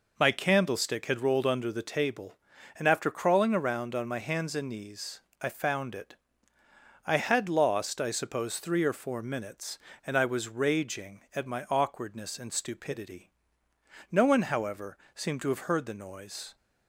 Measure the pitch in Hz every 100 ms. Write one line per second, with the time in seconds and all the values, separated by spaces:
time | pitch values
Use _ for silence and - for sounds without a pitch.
0 | _ _ 139 131 - 196 175 117 - 117
1 | - 123 135 131 131 127 120 110 113 151
2 | 143 113 95 - _ - - - 156 156
3 | 147 - 180 185 220 208 135 120 120 123
4 | 120 120 110 160 160 147 135 110 101 104
5 | - - _ _ 131 - 151 139 135 104
6 | - - _ _ _ _ _ - - -
7 | - 156 - 240 190 156 143 101 - -
8 | 127 113 135 127 113 - 170 170 156 123
9 | - 120 117 135 101 - - - - -
10 | - 135 127 123 110 113 139 156 139 -
11 | 98 101 _ 143 131 123 123 139 139 -
12 | 113 110 104 - 120 - - 110 - 127
13 | 98 90 - _ _ _ _ _ _ -
14 | - 175 262 269 156 135 104 104 101 -
15 | - - 170 143 139 127 - 165 120 104
16 | 98 95 101 - - _ _ _